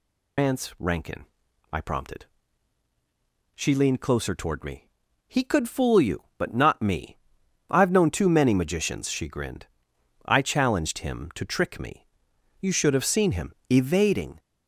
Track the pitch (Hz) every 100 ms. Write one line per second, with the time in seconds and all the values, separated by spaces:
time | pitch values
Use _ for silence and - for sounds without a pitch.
0 | _ _ _ - 139 131 - - 87 85
1 | - - - _ _ _ _ 76 - 69
2 | - - - _ _ _ _ _ _ _
3 | _ _ _ _ _ - - 139 139 131
4 | - 120 - 87 82 73 73 65 _ _
5 | _ _ _ 254 262 302 233 - 247 220
6 | 117 76 _ _ 104 117 151 - 104 80
7 | - _ _ _ _ _ _ 165 196 185
8 | 160 - 196 160 135 95 80 82 - 53
9 | - - 78 73 69 - - _ _ _
10 | _ _ - 127 135 156 131 101 78 -
11 | 73 60 87 - 98 - 175 - 62 -
12 | _ _ _ _ _ _ 190 175 151 131
13 | - 220 202 90 73 _ _ 127 131 180
14 | 208 131 76 76 _ _